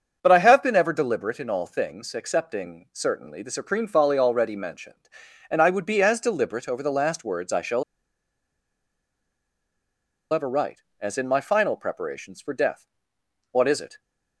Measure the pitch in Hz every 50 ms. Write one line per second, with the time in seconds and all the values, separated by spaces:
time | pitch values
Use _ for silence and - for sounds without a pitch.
0 | _ _ _ _ - 180 180 175 175 233 254 254 - 269 226 185 165 165 156 160
1 | 147 123 110 - 98 104 98 - 139 117 104 92 87 - _ 139 107 78 73 98
2 | - - - 117 - - - 165 160 _ - 101 92 87 85 82 87 _ _ -
3 | - 139 104 - 62 73 73 85 107 131 123 139 127 - 196 220 226 202 - 160
4 | 147 143 143 135 127 123 117 120 113 110 104 101 98 87 80 - - - _ _
5 | _ _ _ - - - - - - _ - 160 160 180 185 202 190 185 214 202
6 | 190 208 233 226 - 247 208 143 117 - 107 120 - - 123 120 143 147 139 139
7 | 143 156 165 - - 110 90 85 90 - 104 90 85 - 120 120 - _ _ _
8 | _ _ _ _ _ _ _ _ _ _ _ _ _ _ _ _ _ _ _ _
9 | _ _ _ _ _ _ _ _ _ _ _ _ _ _ _ _ _ _ _ _
10 | _ _ _ _ _ _ 156 160 147 127 123 147 131 80 - _ _ _ _ _
11 | 104 104 101 139 131 131 131 139 - - 202 214 208 160 110 - - 95 - -
12 | 87 76 69 71 - - 90 - - - 143 - - 107 - _ _ _ _ _
13 | _ _ _ _ _ _ _ _ _ _ - 123 123 135 147 - 76 - - -
14 | _ _ _ _ _ _ _ _